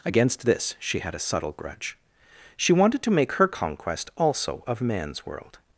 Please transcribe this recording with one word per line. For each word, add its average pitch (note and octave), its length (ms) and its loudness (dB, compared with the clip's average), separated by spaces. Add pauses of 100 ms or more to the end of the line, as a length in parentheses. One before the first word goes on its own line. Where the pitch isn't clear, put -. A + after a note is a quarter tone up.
Against B2 400 2
this - 340 2
she - 200 -4
had F2 160 -6
a D#2 40 -10
subtle D#2 320 -4
grudge. - 460 -12 (600)
She - 160 2
wanted G#3+ 300 6
to A3+ 80 0
make D3+ 220 4
her F#3+ 140 4
conquest D#2+ 680 -6
also D3 500 -2
of B2 140 -4
man's F#2+ 440 -4
world. - 340 -14 (180)